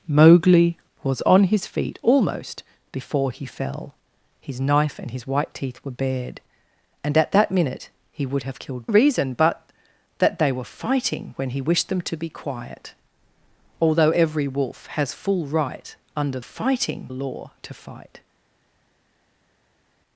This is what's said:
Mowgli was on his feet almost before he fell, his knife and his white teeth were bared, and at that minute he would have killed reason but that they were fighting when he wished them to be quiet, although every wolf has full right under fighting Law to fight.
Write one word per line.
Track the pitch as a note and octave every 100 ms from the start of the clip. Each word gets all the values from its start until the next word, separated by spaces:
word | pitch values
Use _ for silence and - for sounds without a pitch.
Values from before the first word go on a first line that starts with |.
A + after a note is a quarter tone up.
| -
Mowgli | D3 D#3 F3 F3+ F3 E3+ E3+ _ _
was | C3+ C3
on | - F#3
his | F#3 G3+ -
feet | D#3 C3+ -
almost | - C#4 G3 - - - _ _ _
before | C#3 - C#3+ C3+
he | -
fell, | C3+ - C3+ - C#3 _ _ _ _ _
his | - B2
knife | C3+ D3 D3+ -
and | C3
his | B2 C3+
white | C3+ D#3+
teeth | - C3+ -
were | C#3
bared, | B2+ C3+ C3 B2 A#2+ _ _ _ _ _ _
and | D3+ D3
at | D3+
that | G3 -
minute | F#3 D3 - - _ _
he | -
would | C3 C#3
have | C3 -
killed | - B2+ A#2
reason | G3+ C#4+ A#3 C3+
but | B2 D#3+ - _ _ _ _ _ _
that | E3+ -
they | D3
were | B2+
fighting | A#2+ - - C4 - - - B2+
when | C3+
he | C3+
wished | C3 E3+ -
them | F#3
to | - D#3
be | E3
quiet, | - D#3 B2 B2 - - _ _ _ _ _ _ _ _ _
although | D#3+ D#3 D#3
every | E3 D#3+ D3+ C#3
wolf | C3 C3 - -
has | - C#3
full | - - F#3+ C#3+
right | D#3 C3+ - - - _ -
under | D3 B2+
fighting | - - A3+ C4 - - C3
Law | C3 C3+ - - _
to | -
fight. | C3 - A#2+ - - _ _ _ _ _ _ _ _ _ _ _ _ _ _ _ _ _ _ _